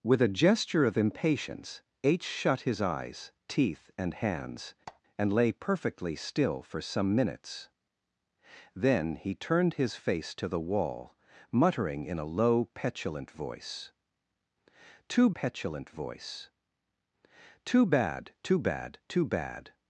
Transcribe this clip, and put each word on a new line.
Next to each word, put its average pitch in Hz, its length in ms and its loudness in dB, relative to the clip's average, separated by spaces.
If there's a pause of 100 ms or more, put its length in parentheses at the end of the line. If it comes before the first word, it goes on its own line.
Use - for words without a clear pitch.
With 117 160 4
a 107 160 4
gesture 170 480 4
of 113 140 4
impatience, - 840 0 (200)
H 165 200 2
shut - 380 0
his 107 200 -2
eyes, 69 500 -2 (160)
teeth, - 520 -2
and 90 160 -2
hands, 69 580 -4 (440)
and 104 160 0
lay 117 180 4
perfectly 101 640 -4
still 78 460 -2
for - 220 -8
some 101 340 0
minutes. - 540 -4 (1040)
Then 90 420 0
he 98 180 -4
turned 170 400 0
his 127 200 -2
face - 400 -4
to 98 140 -6
the 85 120 -2
wall, 80 560 -4 (340)
muttering 101 540 0
in 82 140 -6
a 76 120 -6
low, 117 440 2
petulant 76 560 -6
voice - 600 -12 (1160)
"Too 247 260 6
petulant 78 560 -4
voice - 600 -10 (1160)
Too 247 220 6
bad! 101 460 2 (100)
too 185 160 2
bad! 69 400 -2 (100)
too 175 180 2
bad!" 71 460 -4 (180)